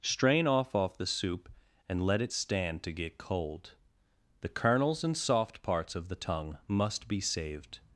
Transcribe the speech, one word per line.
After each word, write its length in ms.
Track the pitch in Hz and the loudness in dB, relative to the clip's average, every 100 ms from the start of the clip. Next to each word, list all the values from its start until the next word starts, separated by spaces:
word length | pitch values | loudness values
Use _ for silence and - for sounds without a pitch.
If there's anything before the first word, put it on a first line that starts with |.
Strain 440 | - - 131 156 160 | -4 4 4 6 4
off 260 | 131 131 | 4 2
off 240 | 104 95 - | 2 0 0
the 100 | 95 | -4
soup, 440 | - 95 87 - - _ _ - | 0 0 -2 -6 -20 _ _ -4
and 160 | 90 | 0
let 200 | 92 107 | 2 2
it 100 | 123 | 0
stand 540 | - - 98 87 82 | -4 -2 0 0 -4
to 80 | - | -6
get 260 | 82 82 - | -6 -6 -8
cold. 540 | - 92 78 80 - - _ _ _ _ _ _ | -4 -2 -2 -6 -12 -20 _ _ _ _ _ _
The 80 | - | -8
kernels 540 | - 117 123 143 156 | 0 4 4 2 0
and 140 | 165 160 | -2 -2
soft 460 | - 117 110 - | 2 2 2 -6
parts 320 | - 87 80 | -2 -2 -2
of 140 | - 87 | -8 -6
the 60 | |
tongue 440 | 95 - 80 78 76 - | -6 -4 -4 -4 -10 -2
must 420 | 101 104 - - | 0 0 -2 -6
be 120 | 101 | -4
saved. 580 | - - 78 76 - - - | -2 -4 -6 -8 -12 -20 -20